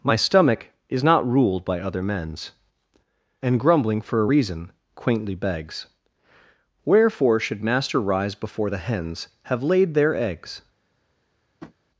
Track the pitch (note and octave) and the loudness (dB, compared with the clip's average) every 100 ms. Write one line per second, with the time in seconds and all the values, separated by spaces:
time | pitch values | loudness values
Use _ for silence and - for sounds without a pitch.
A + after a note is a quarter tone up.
0 | - A2+ - G3 D#3 A2+ - _ _ B2+ | 2 0 4 4 4 2 -6 _ _ 0
1 | D3 D#3+ B2 B2+ A2+ F#2 F2 F2 F#2+ F2+ | 2 2 2 2 2 0 -4 -4 -4 -4
2 | F#2+ G2+ D#2+ D2+ - _ _ _ _ _ | -4 -4 -6 -10 -14 _ _ _ _ _
3 | _ _ _ _ B2+ B2 C#3 E3 A2 G#2+ | _ _ _ _ 0 2 4 2 2 -2
4 | - A#2 G#2+ D3 G#2+ E2 F2 _ _ - | -2 0 2 2 0 -6 -10 _ _ -6
5 | - A2+ G#2+ F#2 G2 E2 D#2 - - _ | -2 -2 -2 -4 -4 -4 -8 -14 -18 _
6 | _ _ _ _ _ _ _ _ - G3+ | _ _ _ _ _ _ _ _ 2 4
7 | A3+ - B2+ A2 - G#2 A2 B2+ C3 C3+ | 4 2 2 2 0 -4 -2 -2 0 -2
8 | G2 F#2+ G2+ G2 G#2+ - G#2 F#2+ E2+ G#2 | 0 0 -2 -6 -10 -4 -4 -4 -4 -4
9 | E2 E2 - _ - A#2+ C#3 F#3 F#3+ D3 | -4 -8 -14 _ -6 -4 0 0 2 2
10 | D3 F#2+ A2+ E2+ - - _ _ _ _ | 0 0 -4 -6 -12 -20 _ _ _ _
11 | _ _ _ _ _ _ - _ _ | _ _ _ _ _ _ -20 _ _